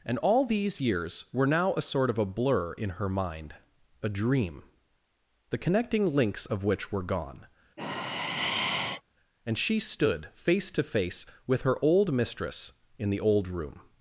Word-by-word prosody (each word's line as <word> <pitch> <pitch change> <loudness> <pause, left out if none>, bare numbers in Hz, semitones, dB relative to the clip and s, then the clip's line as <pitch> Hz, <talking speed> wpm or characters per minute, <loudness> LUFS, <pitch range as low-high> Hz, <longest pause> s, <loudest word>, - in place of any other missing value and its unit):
And 120 +2 -1
all 240 - +4
these 205 - -1
years 90 -9 -1
were 135 +2 +2
now 170 +6 +3
a - - 0
sort 135 -3 +1
of 120 - -1
a 110 - +2
blur 95 -4 0
in 105 -4 -5
her 95 +2 -4
mind 85 -6 -5 0.5
a 110 - -1
dream, 105 - -1 0.9
the - - -1
connecting 205 -1 +1
links 120 -9 +1
of 105 -3 -4
which 100 -2 -1
were 100 -2 -3
gone, 85 -8 -5 2.0
and 115 -2 -2
she 220 - +3
stood 200 -8 +1
face 185 +2 +1
to 150 - +1
face 90 -10 -1 0.2
with 130 -1 +1
her 130 -2 +2
old 170 +1 +5
mistress 120 -4 -2
in 100 - -2
the 100 0 -1
old 105 -3 +3
room. 85 -6 -8
115 Hz, 160 wpm, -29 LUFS, 95-160 Hz, 2.0 s, old